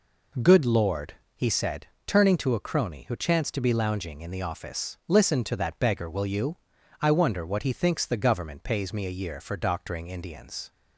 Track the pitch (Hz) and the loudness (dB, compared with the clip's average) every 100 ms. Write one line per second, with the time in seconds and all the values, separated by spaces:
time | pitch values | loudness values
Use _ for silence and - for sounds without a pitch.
0 | _ _ _ 131 117 185 127 113 104 78 | _ _ _ 0 6 8 8 4 2 0
1 | 73 - _ _ 120 - 92 76 - _ | -6 -14 _ _ -2 -2 -4 -6 -12 _
2 | - 202 196 180 135 117 - 151 104 73 | 0 4 4 4 2 -2 0 -2 -2 -6
3 | - 120 - 170 151 - 123 117 107 104 | -10 -6 0 0 0 -2 0 2 0 -2
4 | 87 73 85 92 90 80 - - - - | -6 -10 -8 -6 -6 -8 -10 -8 -10 -12
5 | - 196 202 139 117 98 85 - 120 101 | 2 4 4 0 0 -2 -4 0 0 0
6 | 85 87 101 98 131 175 _ _ _ - | -4 -2 0 0 -2 -6 _ _ _ -2
7 | 151 151 156 87 82 101 135 - 175 170 | 2 4 2 0 -2 -2 -2 0 0 0
8 | - 110 123 90 80 71 - 107 95 107 | -2 0 2 2 -2 -10 -4 -2 -2 -4
9 | 95 92 90 69 - 98 98 87 - 85 | -4 -4 -6 -6 -8 -2 0 -2 -4 -6
10 | 85 90 87 76 - - - _ _ | -6 -8 -8 -12 -12 -12 -12 _ _